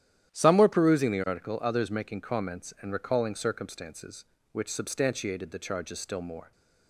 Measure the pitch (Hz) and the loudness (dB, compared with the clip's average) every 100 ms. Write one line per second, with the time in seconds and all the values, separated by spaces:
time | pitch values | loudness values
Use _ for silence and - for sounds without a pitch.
0 | _ _ _ - 156 190 208 180 160 156 | _ _ _ 4 6 8 8 8 6 6
1 | 131 98 95 87 - 113 117 117 101 107 | 4 0 -2 -4 -4 -4 0 0 0 -4
2 | 107 101 - 117 92 90 - - 98 98 | -4 -10 -4 -4 -4 -8 -14 -12 -6 -6
3 | - 127 113 101 117 - 101 - 85 - | 0 0 0 -2 -4 -4 -10 -10 -14 -14
4 | - - - _ _ 110 107 - 110 - | -16 -16 -20 _ _ -6 -4 -6 -6 0
5 | 135 117 104 92 87 92 - 92 85 87 | 0 0 -6 -6 -8 -10 -6 -6 -6 -10
6 | - 95 87 82 - _ _ _ | -8 -8 -8 -12 -16 _ _ _